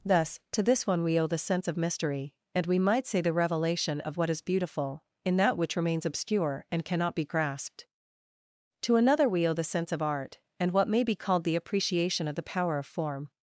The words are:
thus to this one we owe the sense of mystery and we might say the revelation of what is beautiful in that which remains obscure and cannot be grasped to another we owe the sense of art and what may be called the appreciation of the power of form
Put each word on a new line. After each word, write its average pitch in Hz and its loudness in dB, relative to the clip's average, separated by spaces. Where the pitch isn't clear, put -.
thus 175 2
to 208 0
this 240 2
one 175 2
we 165 2
owe 160 2
the 160 0
sense 185 -2
of 160 -2
mystery 147 -2
and - 0
we 180 2
might 208 2
say 185 0
the 170 2
revelation 165 0
of 151 -6
what 165 0
is 160 -2
beautiful 160 -2
in 185 2
that 180 2
which 165 0
remains 165 0
obscure 156 -2
and 165 -2
cannot 175 -2
be 156 -2
grasped 147 -4
to 233 4
another 269 4
we 175 2
owe 165 0
the 160 -2
sense 170 -4
of 156 -2
art 147 -4
and 180 0
what 190 2
may 226 2
be 226 0
called 180 0
the 165 0
appreciation 175 -2
of 147 -4
the 156 -4
power 175 -2
of 139 -6
form 147 -6